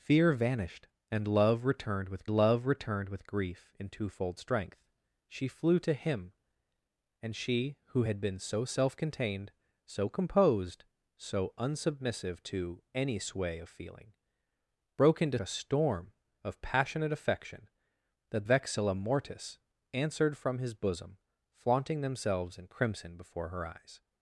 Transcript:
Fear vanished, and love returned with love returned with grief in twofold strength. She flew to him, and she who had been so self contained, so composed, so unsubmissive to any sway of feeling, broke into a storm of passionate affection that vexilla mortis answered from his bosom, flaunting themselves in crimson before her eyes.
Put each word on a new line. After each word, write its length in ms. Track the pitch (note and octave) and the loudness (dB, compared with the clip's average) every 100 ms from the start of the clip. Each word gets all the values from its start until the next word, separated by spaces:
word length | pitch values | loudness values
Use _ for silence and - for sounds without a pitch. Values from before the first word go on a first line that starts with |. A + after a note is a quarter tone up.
| - | 4
Fear 260 | D3+ E3+ | 6 6
vanished, 540 | B2+ A#2 B2+ F2+ - - _ _ | 4 2 0 -4 -8 -20 _ _
and 160 | A2 G#2 | -2 2
love 360 | G#2 G#2+ A#2 | 6 6 6
returned 460 | B2+ C3+ - G2 F#2+ | 0 -2 -2 -4 -4
with 180 | G2 - | -8 0
love 360 | G#2+ G#2+ A#2+ | 4 6 4
returned 440 | B2+ C#3 - G2+ F#2+ | 2 -2 -2 -4 -4
with 180 | G2 - | -8 -4
grief 480 | G2+ F#2 F2 - _ | -2 -2 -6 -16 _
in 80 | G2+ | -12
twofold 500 | - G#2 - F#2 F2 | -6 -6 -2 -4 -4
strength. 460 | - B2 F2 - _ _ _ _ _ | -2 -2 -2 -12 _ _ _ _ _
She 200 | - C3+ | -6 -6
flew 320 | - D#3+ F3 | 0 2 4
to 140 | E3 | 2
him, 400 | D3 D#3+ A#2+ F2+ _ _ _ _ _ _ _ _ _ | -2 -2 -2 -6 _ _ _ _ _ _ _ _ _
and 120 | A2+ | -10
she 440 | G#2+ - A#2+ C3+ - _ | -6 -2 0 -2 -8 _
who 120 | C3 | 0
had 180 | A2+ G2+ | 0 0
been 200 | G2+ F#2+ | -2 -4
so 260 | - G#2+ B2+ | -4 -2 -2
self 300 | - C3 - | 0 0 0
contained, 560 | D#3+ - A#2 G2 G2+ _ _ _ - | -6 -2 -2 -2 -8 _ _ _ -10
so 240 | - G2+ | -2 -2
composed, 760 | - F3+ G3+ F#3 G#2+ F2+ - - _ _ _ | 0 2 6 6 4 -2 -8 -20 _ _ _
so 380 | - G2+ F#2+ - | -4 -2 -2 -2
unsubmissive 840 | B2+ D3+ E3 C#3+ B2+ - F#2 E2+ | -4 -2 -2 -2 -6 -4 -6 -8
to 380 | - F#2+ F2 F2 _ B2+ | -6 -4 -4 -8 _ -4
any 240 | C#3 G#2 | -2 -2
sway 400 | - G2 F2 E2 | -4 -4 -4 -4
of 100 | E2 | -12
feeling, 460 | - F2+ - A2 _ _ _ _ _ _ _ _ - | -14 -14 -14 -20 _ _ _ _ _ _ _ _ 4
broke 260 | C#3+ D#3+ | 6 6
into 160 | D#3 B2 | 0 0
a 120 | A2+ | -4
storm 600 | - - C#3+ D#3 F#2 F#2 _ _ _ | -8 -2 2 2 0 -6 _ _ _
of 160 | G#2 - | -8 -8
passionate 500 | - B2+ C#3 D#3+ D#3 | 0 2 2 -2 -2
affection 580 | D3+ - G#2 - - G#2+ _ _ _ _ _ _ | -2 0 -2 -4 -18 -20 _ _ _ _ _ _
that 160 | G#2+ | -4
vexilla 540 | G2+ C3+ - - G#2 F#2+ | 4 4 4 0 0 0
mortis 640 | G2+ C#3 - - - - _ _ _ | 0 -2 -2 -12 -12 -16 _ _ _
answered 420 | B2+ D3+ - D#3 D3 | -4 -2 2 0 2
from 220 | C3 B2+ | -4 -2
his 160 | B2+ | -6
bosom, 440 | A2 G2+ F2 F2 F#2+ _ _ _ | -2 -2 -2 -8 -18 _ _ _
flaunting 480 | _ B2 B2+ C3+ D#3 | _ 2 2 2 -4
themselves 580 | C#3 B2+ G#2+ F#2 F2+ - | -2 -2 0 0 -2 -10
in 80 | F2+ | -20
crimson 500 | - A#2+ G2+ F2 E2+ | -2 -2 -2 -10 -16
before 340 | F2 E2+ E2+ | -10 -8 -6
her 140 | F2+ | -6
eyes. 360 | E2 E2 - - _ _ | -8 -10 -20 -20 _ _